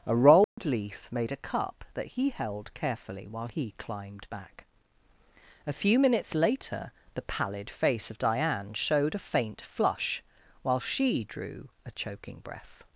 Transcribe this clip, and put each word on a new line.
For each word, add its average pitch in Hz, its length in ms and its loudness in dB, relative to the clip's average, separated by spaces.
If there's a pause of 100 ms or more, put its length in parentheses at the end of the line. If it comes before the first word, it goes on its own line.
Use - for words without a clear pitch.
A 113 80 2
rolled 147 500 8
leaf 110 460 -4
made 120 200 -2
a 139 60 -4
cup - 560 -6
that - 140 -6
he 262 240 -2
held 107 420 -6
carefully 110 540 -6
while 113 220 -6
he 117 320 -4
climbed 101 500 -10
back. - 360 -14 (1000)
A 147 60 -4
few 214 260 4
minutes 254 360 2
later 160 580 0 (220)
the - 60 -4
pallid 101 480 -4
face 131 400 0
of 107 120 -8
Diane 113 560 0
showed 147 400 0
a - 140 -8
faint 113 340 -2
flush, - 600 -2 (380)
while 127 200 0
she 147 440 -2
drew 104 440 -10 (180)
a - 40 -10
choking 101 500 -10
breath. - 420 -14 (120)